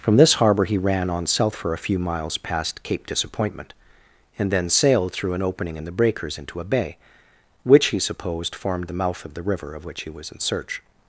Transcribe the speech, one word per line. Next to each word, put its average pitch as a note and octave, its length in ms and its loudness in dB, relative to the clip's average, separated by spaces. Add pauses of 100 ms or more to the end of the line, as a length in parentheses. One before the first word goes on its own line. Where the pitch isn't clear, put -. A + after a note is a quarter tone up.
From G#2+ 160 6
this D#3+ 160 8
harbor G#2 320 4
he G2 140 0
ran F#2 320 0
on E2+ 160 -2
south - 280 0
for - 180 -4
a D#2+ 100 -8
few F#2+ 160 0
miles E2 400 -4
past - 420 -6
Cape - 240 -6
Disappointment, - 720 -4 (640)
and G2+ 100 0
then F2+ 180 2
sailed G2 460 4
through F2+ 200 -2
an F#2 100 -2
opening F2+ 340 -4
in D#2 80 -8
the E2 80 -8
breakers G#2+ 460 0
into D2+ 220 -10
a E2+ 40 -8
bay G2+ 320 -2 (680)
which C#3 240 8
he G2+ 120 0
supposed F2 560 -6
formed F2+ 320 -4
the F2 60 -8
mouth F2+ 320 -2
of D2+ 80 -12
the E2+ 80 -10
river E2+ 320 -4
of D#2 100 -12
which D#2+ 200 -10
he D#2+ 60 -8
was D#2 220 -14
in - 80 -18
search. - 420 -4 (260)